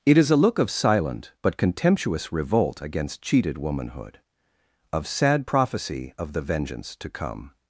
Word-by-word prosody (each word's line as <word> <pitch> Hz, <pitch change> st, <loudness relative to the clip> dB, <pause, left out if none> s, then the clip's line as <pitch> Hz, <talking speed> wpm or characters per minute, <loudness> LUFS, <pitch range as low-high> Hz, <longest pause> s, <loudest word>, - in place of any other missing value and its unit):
It 145 Hz, +2 st, +7 dB
is 160 Hz, -2 st, +6 dB
a 150 Hz, -2 st, +7 dB
look 225 Hz, +3 st, +4 dB
of -, -, +2 dB
silent 105 Hz, -, 0 dB
but -, -, 0 dB
contemptuous 95 Hz, -, +1 dB
revolt 75 Hz, -4 st, 0 dB
against 75 Hz, -1 st, -6 dB
cheated -, -, +1 dB
womanhood; 70 Hz, -5 st, -7 dB, 0.7 s
of 80 Hz, 0 st, -3 dB
sad 140 Hz, -1 st, +2 dB
prophecy 110 Hz, -, -1 dB
of 75 Hz, -, -8 dB
the 80 Hz, -, -2 dB
vengeance 75 Hz, -1 st, -5 dB
to -, -, -10 dB
come. -, -, -9 dB
80 Hz, 155 wpm, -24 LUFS, -, 0.7 s, It